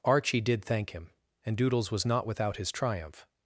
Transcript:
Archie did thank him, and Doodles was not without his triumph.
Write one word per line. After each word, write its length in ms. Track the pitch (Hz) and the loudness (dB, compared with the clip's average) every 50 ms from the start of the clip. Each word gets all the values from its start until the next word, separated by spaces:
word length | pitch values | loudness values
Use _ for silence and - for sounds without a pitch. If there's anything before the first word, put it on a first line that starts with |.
| - | 4
Archie 380 | 127 135 147 139 - - 120 | 4 4 4 4 2 0 2
did 240 | 107 123 120 107 - | 2 2 0 0 0
thank 260 | - 120 107 104 - | -2 -2 -2 -2 -4
him, 200 | - 85 82 - _ _ _ _ _ _ _ | -8 -12 -14 -14 _ _ _ _ _ _ _
and 100 | 113 110 | -4 0
Doodles 360 | 104 127 131 123 120 110 - | 2 2 2 2 2 0 0
was 140 | 113 101 - | -2 -2 0
not 200 | 120 117 123 - | 2 2 0 0
without 320 | 113 107 - 107 104 98 | -2 -2 0 -2 -2 -2
his 140 | - 98 - | -4 -6 -6
triumph. 560 | - - 135 123 107 87 80 78 78 - - _ _ _ _ | -4 -2 -2 -2 -2 -4 -6 -10 -14 -18 -20 _ _ _ _